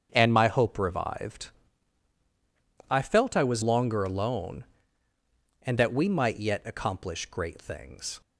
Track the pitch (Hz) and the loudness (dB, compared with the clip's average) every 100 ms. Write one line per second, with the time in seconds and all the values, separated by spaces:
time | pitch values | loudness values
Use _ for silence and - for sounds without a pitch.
0 | _ 120 117 113 113 - 113 - 95 87 | _ 4 6 6 6 4 2 0 -2 -2
1 | 82 - 117 - - _ _ _ _ _ | -6 -6 -10 -12 -18 _ _ _ _ _
2 | _ _ _ _ _ _ _ _ - 135 | _ _ _ _ _ _ _ _ -2 -2
3 | - 208 262 196 131 117 113 117 127 107 | 4 2 2 0 0 0 2 2 2 -2
4 | 95 95 110 120 85 - - _ _ _ | -2 -2 -2 -4 -6 -12 -16 _ _ _
5 | _ _ _ _ _ _ - 120 117 123 | _ _ _ _ _ _ -4 2 2 2
6 | 196 180 120 104 104 101 - - - 95 | -2 0 -2 -2 -4 -4 -6 -6 -6 -6
7 | 95 85 - - 85 - - 78 67 - | -8 -10 -10 -6 -8 -8 -12 -12 -14 -14
8 | - - _ | -12 -14 _